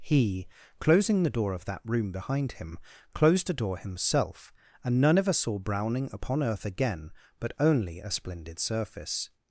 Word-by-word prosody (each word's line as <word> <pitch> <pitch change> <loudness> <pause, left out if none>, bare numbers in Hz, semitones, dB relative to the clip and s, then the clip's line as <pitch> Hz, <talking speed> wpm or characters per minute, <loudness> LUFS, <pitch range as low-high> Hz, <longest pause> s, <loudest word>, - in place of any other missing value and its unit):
He, 105 - +1 0.3
closing 190 +4 +5
the 165 - +2
door 110 -7 -2
of 90 - -9
that 100 -2 -7
room 115 -3 -2
behind 130 +8 -4
him, 85 0 -13 0.3
closed 170 +5 +4
a - - +1
door 105 - -4
himself, 95 -1 +1 0.3
and 125 0 +1
none 150 +6 +6
ever 195 0 +3
saw 115 - +4
Browning 110 +7 -3
upon 135 +4 -4
earth 110 -7 -3
again 95 -6 -4 0.3
but 115 - -6
only 120 - +2
a 105 +2 -11
splendid 85 -3 -4
surface. 110 -2 -1
110 Hz, 165 wpm, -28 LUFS, 95-140 Hz, 0.3 s, none